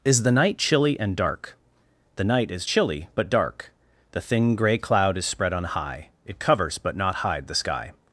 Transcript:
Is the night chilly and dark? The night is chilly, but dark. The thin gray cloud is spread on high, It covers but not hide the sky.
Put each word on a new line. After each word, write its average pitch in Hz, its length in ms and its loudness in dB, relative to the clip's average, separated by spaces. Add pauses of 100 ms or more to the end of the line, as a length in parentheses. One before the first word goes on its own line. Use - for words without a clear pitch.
Is 127 200 4
the 123 80 4
night 147 260 4
chilly 143 420 2
and 101 160 -2
dark? - 400 -4 (600)
The 98 80 -4
night 117 260 2
is 90 160 -8
chilly, 87 540 0
but 107 120 -2
dark. - 440 -2 (400)
The 87 80 -4
thin 117 340 2
gray 110 240 2
cloud 98 380 2
is 90 100 -4
spread 92 260 -2
on 87 120 -4
high, 73 460 -6 (140)
It - 140 -12
covers 98 400 0
but - 160 -4
not 95 220 -2
hide 73 320 -4
the 76 60 -10
sky. 64 360 -4 (220)